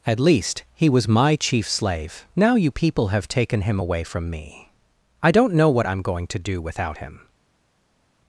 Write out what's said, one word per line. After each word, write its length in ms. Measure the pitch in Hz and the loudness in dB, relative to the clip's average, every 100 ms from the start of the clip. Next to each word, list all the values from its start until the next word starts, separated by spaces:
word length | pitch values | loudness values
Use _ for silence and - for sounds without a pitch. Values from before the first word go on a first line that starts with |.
"At 140 | - 113 | -2 2
least, 440 | 151 135 - - - | 4 2 0 -10 -14
he 160 | _ 160 | _ 2
was 180 | 127 104 | 4 4
my 280 | 110 143 | 4 4
chief 340 | 151 - 120 - | 2 0 -2 -2
slave; 580 | - 101 85 78 - - | -4 -2 -4 -8 -14 -8
now 200 | - 214 | 0 2
you 160 | 247 156 | 4 0
people 380 | - 165 - 107 | 0 -2 0 0
have 180 | 104 - | -2 -2
taken 340 | 131 117 107 | -4 -2 -2
him 180 | 98 98 | -2 -2
away 260 | 90 85 | -2 -4
from 260 | 82 90 85 | -4 -8 -6
me. 420 | 80 73 - _ _ _ _ _ _ | -8 -12 -20 _ _ _ _ _ _
I 100 | 160 | 2
don't 220 | 208 254 | 4 4
know 160 | 160 156 | 4 4
what 160 | 120 101 | 2 0
I'm 160 | 95 | -4
going 240 | 95 87 87 | -4 -4 -6
to 100 | 104 | -6
do 240 | 87 92 | -6 -6
without 360 | 82 - 85 | -6 -6 -8
him. 320 | 76 65 - _ _ _ _ _ _ _ _ _ _ | -8 -14 -18 _ _ _ _ _ _ _ _ _ _